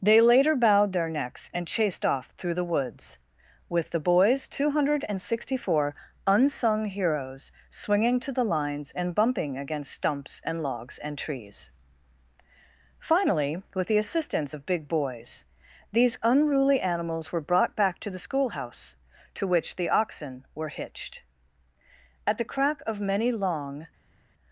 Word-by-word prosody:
They 215 +3 +8
later 255 +7 +6
bowed 205 -5 +4
their 165 -3 0
necks 145 -6 -5
and 175 -1 -3
chased 210 -3 +1
off 130 -1 -1
through 175 -2 -4
the 175 -1 -3
woods, 125 - -2 0.5
with 170 -2 -1
the 170 - 0
boys 190 - +4
two 295 +2 0
hundred 295 0 +1
sixty 230 +7 0
four 150 -8 0 0.3
UNSUNG 220 0 +4
HEROES 150 -9 -3 0.2
swinging 225 +4 +2
to 270 +2 -5
the 250 -1 0
lines 145 -5 -2
and 180 -1 -3
bumping 210 - +1
against 145 0 -4
stumps 140 -2 -1
and 165 0 -4
logs 125 -4 -4
and 150 -1 -7
trees. 105 - -5 1.3
Finally, 180 - +1
with 185 -1 -2
the 215 -1 +4
assistance 210 - 0
of 145 -2 -10
big 170 -5 -1
boys, 130 - -3 0.5
these 235 +2 +4
unruly 275 +2 +4
animals 170 -3 -2
were 170 -2 -1
brought 180 +4 +2
back 195 -4 +2
to 205 - -5
the 185 -1 -4
schoolhouse, 205 - -1 0.4
to 195 - -3
which 175 0 0
the 175 -2 -1
oxen 135 -11 0
were 155 0 -5
hitched. - - -9 1.0
At 210 - +2
the 235 - -1
crack 275 +5 -1
of 220 -2 -3
many 205 +5 +1
long 160 -8 -3
180 Hz, 145 wpm, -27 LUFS, 150-230 Hz, 1.3 s, They